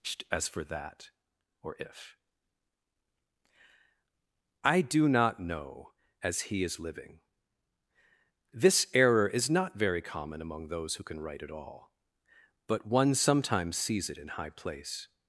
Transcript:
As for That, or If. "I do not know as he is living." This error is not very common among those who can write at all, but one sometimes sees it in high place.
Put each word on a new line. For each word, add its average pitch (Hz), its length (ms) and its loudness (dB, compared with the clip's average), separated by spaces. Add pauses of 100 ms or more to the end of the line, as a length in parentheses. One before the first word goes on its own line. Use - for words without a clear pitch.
(300)
As 85 160 -2
for 85 160 -8
That, 76 480 -10 (500)
or - 180 -10
If. - 380 -14 (2500)
"I 170 180 4
do 151 260 4
not 120 320 4
know 78 540 -8 (300)
as 90 180 -2
he 98 220 -2
is 85 160 -4
living." 82 400 -12 (1300)
This 131 420 4
error 120 340 8
is 117 220 -2
not 180 260 0
very 92 260 0
common 78 400 -8
among 80 280 -8
those 82 260 -6
who - 80 -12
can 80 160 -12
write 78 240 -10
at 76 80 -12
all, 76 400 -14 (760)
but 110 220 -2
one 131 260 4
sometimes 113 640 2
sees 104 320 -2
it 71 80 -10
in 76 120 -16
high 78 200 -10
place. - 600 -10 (180)